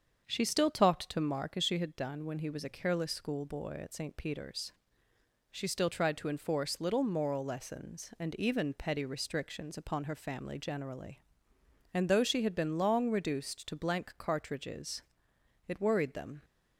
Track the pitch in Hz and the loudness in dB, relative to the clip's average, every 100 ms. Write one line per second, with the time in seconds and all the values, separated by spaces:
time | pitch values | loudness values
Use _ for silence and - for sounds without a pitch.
0 | _ _ - - 226 - 302 - 190 170 | _ _ -6 0 2 4 4 8 6 6
1 | - 170 151 139 151 190 - 175 170 - | -2 0 0 0 -2 0 0 2 -2 -2
2 | 131 147 156 156 156 147 139 - 180 175 | -4 -4 -4 -2 -4 -4 -8 -2 2 2
3 | 160 - - 143 143 147 - - - - | 0 -4 -2 -4 -4 -4 -6 -6 -8 -6
4 | 156 - 160 143 - - - _ _ _ | -6 -4 -4 -4 -6 -8 -8 _ _ _
5 | _ _ _ _ _ - 190 - 175 - | _ _ _ _ _ -6 -4 2 0 4
6 | 165 151 151 147 - 156 139 - 170 233 | 2 2 -2 -2 0 0 0 -2 0 2
7 | 262 165 147 139 135 127 - 135 - 170 | 2 2 2 0 -2 -6 -8 -10 -10 -12
8 | - - 165 - 214 254 147 - - 147 | -14 -6 -6 0 0 2 0 -2 -2 -2
9 | 135 139 - 160 143 - 151 - - 151 | -2 -6 -2 -2 -4 -8 -10 -10 -4 -4
10 | 143 156 - 131 139 143 - 143 135 131 | -2 -6 -6 -6 -6 -6 -4 -4 -6 -8
11 | - - _ _ _ _ _ _ _ 180 | -12 -14 _ _ _ _ _ _ _ 0
12 | 180 202 247 262 220 175 156 160 196 233 | 6 6 6 4 2 2 0 4 4 4
13 | 240 214 165 139 - - - 156 170 175 | 4 2 2 -2 -2 -10 -10 -4 -2 -2
14 | - - - 156 - 135 - - 143 - | -4 -8 -2 -2 -2 -6 -6 -8 -8 -10
15 | _ _ _ _ _ _ - 175 202 214 | _ _ _ _ _ _ -8 0 4 4
16 | 139 - - 147 _ _ _ | 2 -2 -8 -12 _ _ _